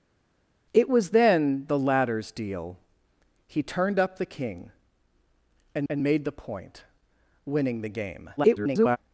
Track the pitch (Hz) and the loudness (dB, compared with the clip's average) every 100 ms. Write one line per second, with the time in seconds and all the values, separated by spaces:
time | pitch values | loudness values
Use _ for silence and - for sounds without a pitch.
0 | _ _ _ _ _ _ _ 220 240 247 | _ _ _ _ _ _ _ 2 4 2
1 | 170 220 233 170 143 135 139 143 135 135 | 4 4 6 4 2 -2 -2 0 2 2
2 | 123 110 107 - 104 92 85 92 _ _ | 2 -2 -6 -10 -6 -6 -8 -14 _ _
3 | _ _ _ _ _ 151 139 - 190 196 | _ _ _ _ _ -6 -4 -2 0 0
4 | 185 190 185 - 120 87 - _ _ _ | -2 -4 -10 -6 -8 -8 -18 _ _ _
5 | _ _ _ _ _ _ _ 151 143 143 | _ _ _ _ _ _ _ -8 -4 -2
6 | 143 156 139 - - 101 87 - - _ | 0 0 -2 -10 -12 -12 -14 -20 -20 _
7 | _ _ _ _ - 147 131 117 107 104 | _ _ _ _ -6 -2 -2 -4 -6 -8
8 | 101 - 82 135 147 226 104 196 233 240 | -8 -12 -14 2 2 2 -2 2 2 2
9 | _ | _